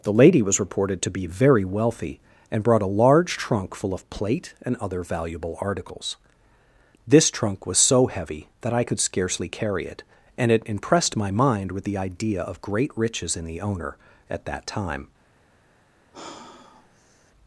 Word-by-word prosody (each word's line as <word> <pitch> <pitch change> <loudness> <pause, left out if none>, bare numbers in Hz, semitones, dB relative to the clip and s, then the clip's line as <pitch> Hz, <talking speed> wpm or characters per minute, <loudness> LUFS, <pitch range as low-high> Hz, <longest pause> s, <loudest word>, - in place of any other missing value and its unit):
The 105 - -1
lady 140 - +9
was 100 -1 +3
reported 100 -2 -3
to - - -1
be 95 -1 -6
very 110 - +4
wealthy, 110 +5 -3 0.3
and 110 - -3
brought 115 -1 +4
a 100 0 -2
large 145 +9 +5
trunk 105 -8 -3
full 100 -3 -5
of 90 - -11
plate 125 - -4
and 125 -1 -4
other 95 -4 -6
valuable 85 -1 -7
articles. 95 -2 -6 0.9
This 155 +2 +8
trunk 100 -5 -5
was 90 - -2
so 130 -1 +7
heavy 75 -1 -10
that 115 - -4
I 120 0 +2
could - - -4
scarcely 90 -1 0
carry - - -4
it, - - -14 0.3
and 120 -2 +2
it 115 0 +4
impressed 115 - +1
my 100 -3 -3
mind 105 -5 +1
with 100 +1 -8
the 100 -1 -4
idea 95 +1 -4
of 95 -4 -10
great 115 +8 -2
riches 115 -7 -2
in 85 -2 -9
the 80 +1 -11
owner, 90 -9 -6 0.3
at - - -8
that - - -9
time. 80 -10 -7
100 Hz, 165 wpm, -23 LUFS, 90-115 Hz, 0.9 s, lady